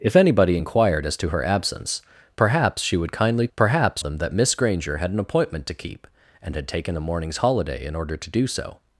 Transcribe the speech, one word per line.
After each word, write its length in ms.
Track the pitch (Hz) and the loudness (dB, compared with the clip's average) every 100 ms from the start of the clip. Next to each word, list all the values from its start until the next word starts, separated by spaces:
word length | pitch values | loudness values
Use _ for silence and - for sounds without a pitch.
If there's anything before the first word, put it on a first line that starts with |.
If 140 | 110 | 6
anybody 420 | 202 190 104 90 | 6 6 6 4
inquired 500 | 87 78 117 110 78 | 2 0 2 2 2
as 120 | 76 - | -2 -4
to 120 | 85 | -2
her 140 | 80 | 0
absence, 580 | 67 98 - - - - _ - _ | 0 0 -2 -8 -8 -10 _ -20 _
perhaps 460 | - 107 156 120 - | 2 2 4 2 0
she 140 | - | -2
would 160 | 92 82 | -2 -2
kindly 360 | - 110 117 120 | 0 0 2 -2
perhaps 460 | - 107 156 113 - | 2 2 4 0 0
them 200 | - 76 | -6 -4
that 140 | 85 | -2
Miss 220 | 92 127 | 0 0
Granger 440 | - 120 90 78 76 | 2 0 0 -4 -4
had 120 | 92 | -2
an 80 | 104 | -2
appointment 480 | 101 165 165 80 71 | 0 -2 -2 -4 -8
to 80 | |
keep, 320 | 82 - - - _ _ _ | -10 -10 -14 -20 _ _ _
and 140 | 87 | -8
had 140 | 78 69 | -6 -4
taken 280 | 87 85 82 | -6 -4 -4
a 40 | |
morning's 380 | 78 85 80 - | -4 -4 -4 0
holiday 460 | 120 123 85 64 | 0 0 -2 -6
in 120 | 69 80 | -6 -6
order 200 | 78 78 | -6 -8
to 140 | - | -4
do 160 | 113 131 | -2 -2
so. 320 | - - - _ | -4 -10 -14 _